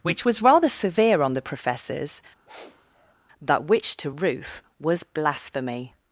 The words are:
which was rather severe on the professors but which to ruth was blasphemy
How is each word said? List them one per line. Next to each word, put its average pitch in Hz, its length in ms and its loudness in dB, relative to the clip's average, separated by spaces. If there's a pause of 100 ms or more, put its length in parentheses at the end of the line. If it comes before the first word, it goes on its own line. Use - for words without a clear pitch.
which 262 240 -4
was 220 180 0
rather 285 280 6
severe 202 520 2
on 131 120 2
the 131 80 -2
professors 139 800 -6 (1200)
but 143 220 0
which 214 340 2
to 147 120 -6
ruth 139 520 -6 (180)
was 165 240 -2
blasphemy 127 920 -4 (160)